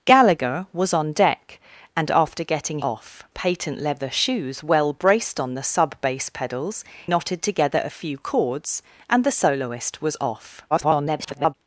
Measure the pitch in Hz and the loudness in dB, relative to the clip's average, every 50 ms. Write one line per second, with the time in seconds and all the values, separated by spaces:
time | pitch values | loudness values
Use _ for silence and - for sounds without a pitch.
0 | _ - 254 269 254 208 170 - 127 123 131 165 190 _ - 170 185 180 - 160 | _ 8 8 8 8 6 4 2 0 -4 -4 -6 -8 _ -2 -2 0 2 2 0
1 | 151 156 151 - 196 160 - - _ - - _ _ - - - - _ _ 165 | 0 0 2 4 4 4 4 -2 _ -20 -20 _ _ -20 -20 -20 -20 _ _ -4
2 | 160 151 - 160 160 - - - 165 - 160 147 - - 156 147 135 131 113 - | -2 2 4 2 2 2 -2 -10 -4 -4 -4 -4 -4 -6 -6 -4 -4 -4 -4 -6
3 | - - - - - _ _ - - 185 180 - - 160 139 - 139 151 143 131 | -12 -20 -20 -20 -20 _ _ -4 -2 -2 -2 -2 -4 -8 -6 -4 -4 -4 -4 -4
4 | 135 131 - - - - 254 247 - 127 135 - - 151 170 151 151 147 143 _ | -6 -6 -2 -2 -2 -2 -2 -2 -4 -6 -8 -8 0 2 2 4 4 2 -2 _
5 | - 190 202 226 - - - - 135 127 127 135 135 - - 180 165 143 - _ | 4 4 4 4 0 -4 -6 -6 -4 -4 -6 -6 -6 -2 2 2 0 0 0 _
6 | - 135 131 131 - - _ - 131 123 123 127 143 190 220 - - - - - | -4 -4 -2 -4 -8 -10 _ -8 -6 -6 -4 -6 -6 -6 -8 -10 -16 -18 -20 -14
7 | - - 175 170 - - 185 170 - 208 190 - 151 143 - 151 - 151 - - | -4 -2 -2 -2 -2 -4 -6 -4 -4 -4 0 0 0 2 0 -2 -2 -2 -10 -8
8 | - 156 139 135 _ - - 262 160 123 127 156 - - - - _ _ - - | -8 -8 -8 -8 _ -2 0 0 2 0 -2 -4 -6 -8 -10 -10 _ _ -20 -20
9 | - - - 247 240 277 - - - 156 139 139 131 120 120 120 - - - - | -4 -2 0 0 2 0 0 2 2 2 2 0 -4 -6 -8 -8 -8 -10 -10 -4
10 | 151 156 147 - 139 123 110 - - - - - - _ 151 156 - 151 156 147 | -6 -6 -4 -2 -4 -4 -4 -6 -14 -20 -20 -20 -4 _ -2 0 2 2 2 2
11 | 143 151 156 147 - - - - 156 160 - _ _ | 2 -2 -4 -4 -6 -12 -6 -2 -2 -2 -2 _ _